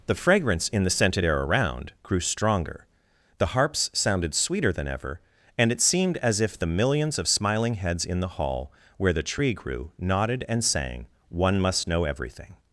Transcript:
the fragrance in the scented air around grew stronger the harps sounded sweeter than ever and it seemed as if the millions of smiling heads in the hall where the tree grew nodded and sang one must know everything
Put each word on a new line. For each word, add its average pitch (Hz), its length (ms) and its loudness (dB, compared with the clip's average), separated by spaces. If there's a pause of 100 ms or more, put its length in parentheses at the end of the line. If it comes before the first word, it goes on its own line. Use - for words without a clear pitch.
the 101 80 2
fragrance 147 540 2
in 101 140 2
the 90 60 2
scented 92 360 2
air 76 180 2
around 76 520 -2 (100)
grew 92 180 0
stronger - 680 -2 (520)
the 101 80 2
harps 139 460 0
sounded 90 420 0
sweeter 160 380 0
than 76 160 -4
ever 67 320 -8 (380)
and 117 140 4
it 117 80 -4
seemed 185 380 2
as 110 220 0
if 107 180 0
the 90 80 -2
millions 135 520 0
of 87 100 -4
smiling 110 460 0
heads 87 300 -2
in 90 160 -2
the 90 80 -2
hall 67 440 -4 (240)
where 95 160 2
the 78 100 0
tree 135 320 -2
grew 67 440 -8
nodded 104 500 0
and 113 160 0
sang 62 420 -2 (220)
one 92 320 2
must 92 280 0
know 85 160 2
everything - 520 -6 (160)